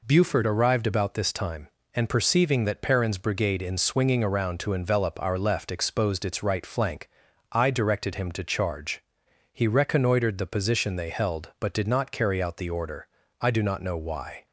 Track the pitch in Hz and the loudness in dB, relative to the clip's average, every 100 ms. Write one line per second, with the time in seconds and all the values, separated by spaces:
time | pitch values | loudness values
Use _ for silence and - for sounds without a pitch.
0 | 113 156 175 131 107 107 120 127 110 104 | 4 4 6 2 2 4 4 4 2 0
1 | 101 - 98 - 95 78 78 _ _ - | 0 -2 -4 -2 -4 -6 -14 _ _ -4
2 | 117 135 - 175 170 131 104 101 - 127 | 0 2 2 2 4 2 2 -2 0 2
3 | 113 98 110 98 104 95 92 92 - 135 | 2 0 -2 0 0 0 -2 -2 0 2
4 | 131 123 104 98 92 87 - 92 90 104 | 2 2 2 0 -2 -4 -2 -2 0 2
5 | 90 - 92 92 104 90 - 90 - - | 0 -2 -2 0 0 -2 -4 -6 -4 0
6 | 107 95 95 - 104 95 - - 101 76 | 0 0 -4 -2 -2 -2 -4 -2 -2 -4
7 | - _ _ _ _ 113 131 120 107 104 | -14 _ _ _ _ 0 2 2 2 2
8 | 101 - 92 92 90 - 92 76 76 - | -2 -4 -4 -4 -4 -2 -2 -2 -10 -12
9 | _ _ _ _ _ - 113 123 143 147 | _ _ _ _ _ -2 2 2 2 2
10 | 127 127 117 98 95 104 98 117 107 90 | 4 4 2 -2 -4 -2 0 0 0 -4
11 | 82 - 101 82 82 _ 104 107 101 127 | -6 -2 -2 -2 -8 _ -2 0 0 0
12 | 135 - 110 95 90 - 87 85 80 73 | -2 -2 0 0 -2 -4 -4 -4 -4 -8
13 | - _ _ _ 123 113 104 98 92 85 | -14 _ _ _ 0 2 0 -2 -4 -4
14 | 80 76 - - _ | -4 -6 -8 -14 _